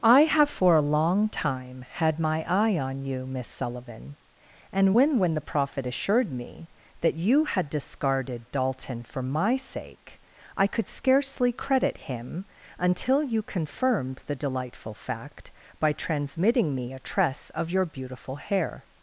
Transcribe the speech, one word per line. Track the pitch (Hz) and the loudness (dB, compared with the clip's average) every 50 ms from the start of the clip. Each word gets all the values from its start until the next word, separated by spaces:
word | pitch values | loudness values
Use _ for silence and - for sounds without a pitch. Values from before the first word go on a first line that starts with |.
| - | 6
I | 226 247 277 | 8 8 8
have, | 311 311 - 311 294 294 | 8 6 6 2 2 2
for | - - 185 180 165 | 2 2 4 6 6
a | 156 | 6
long | 143 147 151 151 156 170 185 202 214 214 | 4 4 2 2 2 2 2 2 0 0
time, | - - - 147 131 127 127 127 127 131 120 - | -2 -2 -2 -2 -2 -4 -8 -10 -12 -12 -12 -12
had | - - 165 160 151 156 | -4 0 0 0 2 2
my | 160 156 156 160 156 | 0 0 0 -2 0
eye | - 180 196 220 226 202 | 0 0 2 2 2 2
on | 160 131 135 135 135 | 0 0 -2 -4 -4
you, | 135 135 131 127 127 | -4 -4 -4 -4 -4
Miss | 131 131 127 123 | -4 -4 -4 -6
Sullivan, | - - - 131 123 120 123 123 123 113 117 127 139 143 _ _ _ _ _ _ _ - - - - | -6 -6 -4 -4 -4 -4 -6 -10 -10 -12 -12 -12 -12 -14 _ _ _ _ _ _ _ -20 -20 -20 -4
and | - 190 196 190 190 | 2 2 4 4 6
when' | 233 269 311 302 220 | 4 4 4 4 2
when | 190 165 160 | 2 2 0
the | 156 | -2
Prophet | - - - 151 139 - - 147 120 | -4 -2 0 0 0 0 -2 -6 -4
assured | 123 123 - - - 208 240 254 170 | -4 -6 -4 -2 0 2 2 2 0
me | 131 123 123 - - - 165 - - - - - _ - | -4 -6 -8 -8 -12 -14 -16 -16 -18 -20 -20 -20 _ 0
that | - 165 143 | 0 0 0
you | 160 170 202 262 302 311 | 2 2 4 4 4 2
had | - - 196 165 143 | 2 0 -2 -2 0
discarded | - 147 - - - - - 135 135 135 127 127 123 117 117 _ - | -2 -4 -4 -4 -8 -2 0 0 0 0 -2 -4 -6 -8 -8 _ -2
Dalton | 139 131 131 131 - - - 123 117 117 | 0 0 0 -2 -4 -6 -6 -6 -8 -8
for | - - 139 | -6 -6 -4
my | 127 131 139 151 180 220 254 | -2 -2 0 0 2 2 2
sake, | 170 - - - 107 78 71 67 _ _ - - - - _ _ - - - - | 0 -2 -6 -8 -8 -8 -8 -16 _ _ -20 -20 -20 -20 _ _ -20 -20 -12 0
I | - 196 | 0 0
could | 202 - - 208 | 2 2 -2 -2
scarcely | - - - - 262 262 277 277 - - - 247 247 | -2 -6 0 2 4 4 4 2 0 -2 0 0 0
credit | 240 - - - 269 262 - - - | 0 -2 -2 0 2 2 2 0 -2
him, | - - - 131 117 117 131 139 170 196 - - - - - - - | -4 -8 -6 -6 -6 -6 -6 -6 -6 -8 -8 -16 -20 -20 -20 -6 0
until | 175 180 180 - - - 262 285 311 | 0 2 2 2 2 2 2 2 2
you | 254 226 220 208 | 0 0 -2 -2
confirmed | - - 175 160 - - - 254 262 240 160 127 131 131 - - | -2 -2 -4 -4 -4 -4 0 2 2 2 2 0 -4 -6 -8 -6
the | - 143 | -6 -4
delightful | 127 - 139 131 127 127 123 - - - 117 107 | -2 -2 -2 -2 -2 -4 -6 -12 -10 -10 -10 -10
fact, | - - - 120 113 120 143 _ - - - - - - - - - | -8 -6 -6 -6 -6 -6 -14 _ -16 -18 -18 -20 -20 -20 -20 -4 0
by | - 151 | 0 0
transmitting | 147 - - - 156 143 143 135 - 160 175 220 233 269 190 151 135 | 0 0 -2 -2 0 0 -2 -4 -2 2 2 4 4 4 0 0 0
me | 131 123 120 131 | -2 -4 -6 -8
a | 131 | -10
tress | _ - - 208 180 135 135 - - - | _ -4 0 0 0 0 0 -6 -10 -8
of | - - 165 165 | -6 -6 -4 0
your | 175 190 185 | 0 0 0
beautiful | 165 - 139 127 127 127 - - - 135 | 0 -4 -8 -8 -8 -10 -10 -8 -8 -8
hair." | 139 - - 202 190 156 117 - 127 - _ _ _ | -8 -4 -2 0 0 0 -2 -6 -10 -16 _ _ _